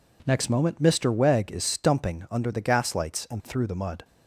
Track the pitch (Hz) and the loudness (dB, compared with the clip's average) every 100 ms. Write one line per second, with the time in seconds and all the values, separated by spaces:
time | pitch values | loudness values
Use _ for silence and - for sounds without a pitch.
0 | _ _ - 131 - 120 165 - 160 - | _ _ -2 0 0 0 0 4 2 4
1 | 127 110 139 123 98 - - - 156 143 | 0 4 4 4 0 -4 -4 0 2 2
2 | 95 85 98 117 120 113 104 123 117 92 | 0 -6 -6 -4 -2 -4 2 2 2 -4
3 | 80 - - 113 - 131 113 90 95 80 | -4 -6 -8 -10 -6 -4 -2 -2 -6 -8
4 | - _ | -16 _